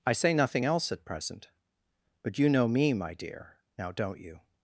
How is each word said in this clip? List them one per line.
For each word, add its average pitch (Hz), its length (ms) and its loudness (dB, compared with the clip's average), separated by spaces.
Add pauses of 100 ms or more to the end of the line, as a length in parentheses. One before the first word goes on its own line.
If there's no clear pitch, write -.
I 123 80 2
say 170 200 2
nothing 135 320 2
else 160 280 0
at - 140 -8
present; - 440 -10 (720)
but 104 160 -4
you 143 120 6
know 131 180 6
me, 135 260 2
my 87 200 -4
dear; - 460 -14 (180)
now, 90 140 -6
don't 98 280 -4
you?" 82 200 -16 (240)